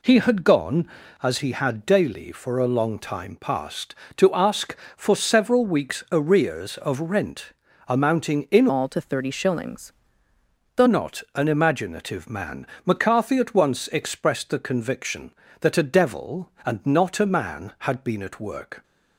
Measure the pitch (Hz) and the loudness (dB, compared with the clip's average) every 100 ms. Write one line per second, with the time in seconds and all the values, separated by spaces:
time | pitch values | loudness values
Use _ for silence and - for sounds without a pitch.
0 | - 254 208 208 165 139 80 151 165 - | 6 6 6 2 6 4 4 -2 -2 -10
1 | - _ 127 123 135 117 135 110 - 196 | -20 _ -4 -2 -4 -2 -4 -4 2 4
2 | 156 87 78 - - 123 123 120 110 104 | 4 -2 -12 -12 -4 0 2 2 0 -4
3 | - 98 90 85 - 110 73 - - - | -8 -10 -10 -10 -6 -4 -6 -12 -14 -16
4 | - - 190 180 196 202 - - - - | -18 4 4 6 0 0 -8 -12 -18 -8
5 | - 202 - 226 214 247 220 156 131 - | 0 0 4 2 4 0 2 -2 -2 -10
6 | - 165 147 196 107 80 95 - 156 131 | -2 -2 4 2 2 -4 -10 -8 -6 -4
7 | 165 202 101 71 - _ _ _ - 127 | -4 -4 -4 -10 -18 _ _ _ -2 0
8 | 147 165 - 147 - 208 262 135 131 175 | 2 2 0 -4 4 4 6 2 -2 -4
9 | - 135 131 - 190 170 60 - - _ | -4 -4 -4 -2 -2 -2 -8 -14 -18 _
10 | _ _ _ _ _ _ _ - 247 180 | _ _ _ _ _ _ _ 4 4 4
11 | 76 - - - 151 151 160 139 98 80 | 0 -12 -10 -2 0 2 2 0 -6 -10
12 | - 98 - 104 80 67 64 - - 180 | -8 -10 -8 -10 -8 -12 -16 -6 -2 0
13 | 220 233 220 262 240 196 147 120 - 156 | 2 0 0 -2 2 2 2 0 -4 -6
14 | - - 160 131 - 143 - 127 113 123 | -6 -2 -2 -2 -6 -6 -4 -4 -4 -6
15 | - - 65 _ _ _ 160 - 147 185 | -6 -10 -14 _ _ _ 0 0 2 2
16 | 160 78 62 165 180 _ - 110 139 147 | 2 -2 -10 -10 -12 _ -6 -2 2 2
17 | 180 - 208 180 98 76 95 _ - 127 | 2 0 0 0 -4 -10 -14 _ -4 -4
18 | - 107 95 - 104 69 - - _ _ | -4 -6 -8 -10 -10 -10 -14 -18 _ _
19 | _ | _